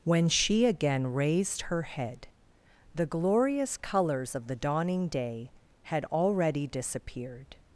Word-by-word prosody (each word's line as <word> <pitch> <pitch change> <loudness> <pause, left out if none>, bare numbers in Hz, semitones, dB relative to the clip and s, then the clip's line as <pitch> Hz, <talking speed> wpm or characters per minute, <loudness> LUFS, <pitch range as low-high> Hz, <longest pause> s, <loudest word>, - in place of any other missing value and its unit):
When 170 0 +4
she 215 +8 +5
again 140 - +1
raised 155 +8 +1
her 170 -2 -3
head 145 - -8 0.7
the 170 +2 0
glorious 235 - +1
colours 150 -10 -1
of 130 -4 -7
the 130 - -5
dawning 165 +7 -1
day 120 -5 -5 0.3
had 155 -3 -3
already 160 -4 +1
disappeared. 125 -1 -8
155 Hz, 125 wpm, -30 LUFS, 135-180 Hz, 0.7 s, she